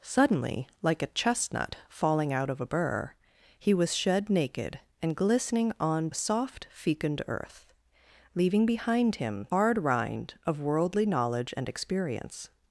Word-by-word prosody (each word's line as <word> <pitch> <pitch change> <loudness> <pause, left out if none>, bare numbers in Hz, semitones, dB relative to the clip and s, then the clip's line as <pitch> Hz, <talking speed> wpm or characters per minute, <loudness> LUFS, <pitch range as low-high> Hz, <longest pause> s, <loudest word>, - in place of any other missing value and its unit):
Suddenly, 195 - +2
like 160 -3 +1
a 140 - -5
chestnut 235 +1 0
falling 155 -3 +1
out 135 +1 0
of 135 - -3
a 125 - -3
burr, 165 +7 -2 0.5
he 205 - +3
was 175 -4 +3
shed 200 +2 +2
naked 145 -5 -1 0.2
and 165 -1 -1
glistening 230 +3 +2
on 160 +1 +1
a 155 - -11
soft, 235 +5 -1
fecund 155 -3 -2
earth, - - -8 0.6
leaving 185 +5 +4
behind 230 -1 +2
him 105 -5 -5
hard 215 +5 +4
rind 115 -5 -1
of 160 -3 -1
worldly 175 +8 +2
knowledge 120 -8 0
and 130 -1 -4
experience. 185 +6 -5
165 Hz, 140 wpm, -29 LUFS, 140-215 Hz, 0.6 s, leaving